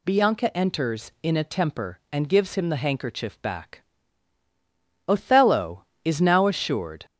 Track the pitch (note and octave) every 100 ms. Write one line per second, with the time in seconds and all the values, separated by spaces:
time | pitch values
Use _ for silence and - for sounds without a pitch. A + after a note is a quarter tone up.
0 | - G3 G#3 A3 A3+ F3 F#3 - B2+ A2+
1 | - _ D#3+ D#3+ D3+ - D#3+ - F#2+ F2+
2 | _ D3 D3 G3 F#3+ - E3+ D3 C#3+ C3+
3 | B2 - G#2+ _ G#2+ F2 - - _ _
4 | _ _ _ _ _ _ _ _ _ _
5 | - G3+ - C4 B3 B2 E2 F2+ _ _
6 | D#3+ D3+ F3 F3+ G3 F#3+ - A#2+ E2+ D#2
7 | -